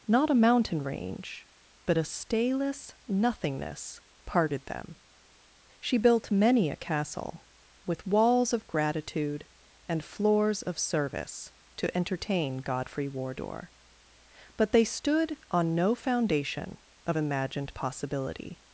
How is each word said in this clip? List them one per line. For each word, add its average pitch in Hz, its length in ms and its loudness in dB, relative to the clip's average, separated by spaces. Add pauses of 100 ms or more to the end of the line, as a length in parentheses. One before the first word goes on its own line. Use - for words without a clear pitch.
Not 254 220 4
a 294 60 4
mountain 226 460 4
range, - 640 -8 (380)
but 165 120 2
a 160 60 2
stayless 262 920 -2 (120)
nothingness 160 920 -2 (240)
parted 151 400 0
them. - 300 -8 (840)
She - 180 0
built 233 360 4
many 208 380 4
a - 60 -4
castle, - 720 -6 (400)
with 170 220 -4
walls 233 460 4
of 226 140 -4
gratitude 151 760 -2 (420)
and 160 160 -2
floors 214 580 2
of 180 160 -6
service - 760 -4 (240)
to - 200 -2
entertain 175 600 -2
Godfrey 131 500 -4
Wardour; 131 640 -8 (840)
but 214 160 2
they 226 120 8
stood 311 540 0 (120)
on 165 240 2
no 180 200 2
foundation 226 840 -2 (280)
of 160 120 0
imagined 139 580 -2
possibility. 139 880 -6 (120)